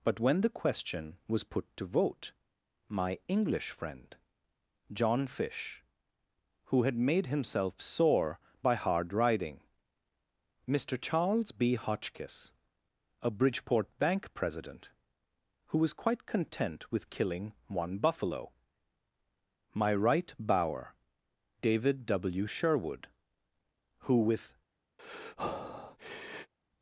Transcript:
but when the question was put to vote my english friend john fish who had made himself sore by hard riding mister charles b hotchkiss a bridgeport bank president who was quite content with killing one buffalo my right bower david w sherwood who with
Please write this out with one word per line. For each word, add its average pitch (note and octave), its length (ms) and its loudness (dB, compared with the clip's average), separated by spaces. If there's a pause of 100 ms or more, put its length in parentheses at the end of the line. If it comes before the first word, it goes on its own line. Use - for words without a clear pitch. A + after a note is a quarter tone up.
but G#2+ 160 2
when C3+ 220 4
the A3+ 80 4
question - 680 -2 (100)
was A2 160 0
put - 220 -4 (120)
to G2+ 80 -4
vote C#3 460 -2 (580)
my F#2 380 -2
english F3+ 420 0
friend C#2 460 -10 (760)
john A#2 360 2
fish - 560 -6 (840)
who B2+ 180 2
had B2 140 0
made C#3+ 300 2
himself A#2+ 540 -2
sore G#2 580 2 (240)
by B2+ 100 4
hard F2 400 0
riding G2+ 480 2 (1040)
mister C3+ 320 0
charles F#3+ 540 0
b A#2+ 240 2
hotchkiss - 760 -6 (680)
a B2 80 0
bridgeport A2+ 580 2 (120)
bank F#3 340 0
president D#2+ 560 -6 (760)
who - 100 0
was D#3 160 2
quite - 320 -2
content - 680 -2
with - 200 -2
killing G2 420 -4 (140)
one F#2 320 -4
buffalo G2 520 -2 (1200)
my G#2+ 220 2
right A#2 460 2
bower E2+ 560 0 (680)
david A#2+ 460 2
w F#2+ 400 0
sherwood G#2 640 -2 (1000)
who B2+ 80 6
with A2 400 2 (2250)